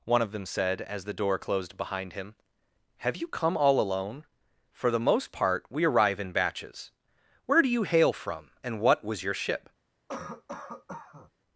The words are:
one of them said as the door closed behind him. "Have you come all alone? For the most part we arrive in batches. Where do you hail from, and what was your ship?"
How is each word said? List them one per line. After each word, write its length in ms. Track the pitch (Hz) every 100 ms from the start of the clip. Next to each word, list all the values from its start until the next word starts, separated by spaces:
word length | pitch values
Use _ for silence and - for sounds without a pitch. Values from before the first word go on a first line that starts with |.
one 160 | - 120
of 100 | 110
them 140 | 104
said 360 | 95 - 92 92
as 240 | - 101
the 100 | 92
door 240 | 95 98 95
closed 380 | - 98 90 -
behind 380 | 95 95 95
him. 200 | 98 95 - _ _ _ _ _ _
"Have 200 | 120 127
you 100 | 339
come 280 | - 165 180
all 240 | 143 135
alone? 440 | 101 95 98 135 - _ _ _ _
For 180 | _ 123
the 100 | 113
most 300 | 120 226 -
part 360 | - 98 92 _
we 160 | 151
arrive 340 | 170 120 104 98
in 140 | 95
batches. 580 | 92 87 - 58 - - _ _ _ _ _
Where 160 | - 302
do 80 | 269
you 140 | 240
hail 320 | 160 165 151
from, 360 | - - 80 76 _
and 160 | 127 110
what 240 | 113 147
was 180 | 104 101
your 120 | 95
ship?" 340 | 98 - - - _ _ _ _ 247 165 - - - - - - 160 - 147 - _ _